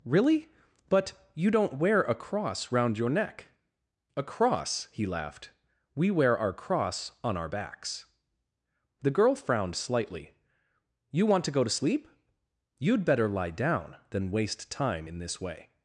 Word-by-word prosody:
»Really? 295 - +4 0.4
But 195 0 +3 0.2
you 185 +8 +2
don't 210 -10 +3
wear 185 +7 +5
a - - 0
cross 205 -8 -4
round 120 -3 +2
your 120 +1 0
neck.« - - -1 0.7
»A - - -1
cross!« - - 0
he 105 - -4
laughed. 90 -3 -7 0.4
»We 175 +8 +2
wear 135 -11 +4
our 105 -3 0
cross - - -2
on - - -1
our - - -4
backs.« - - -7 1.0
The 140 - +3
girl 225 - +5
frowned 105 - -1
slightly. - - -3 0.8
»You 185 +9 +3
want 195 -4 +4
to 160 - -1
go 135 -2 +3
to 115 - -3
sleep? 300 - +1 0.7
You'd 225 -7 +2
better 125 -8 +4
lie 95 -4 -2
down 80 - -1 0.2
than 95 -2 -3
waste 110 -1 -2
time 80 0 -2
in 85 +2 -11
this 85 0 -6
way. - - -9
140 Hz, 155 wpm, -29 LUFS, -, 1.0 s, wear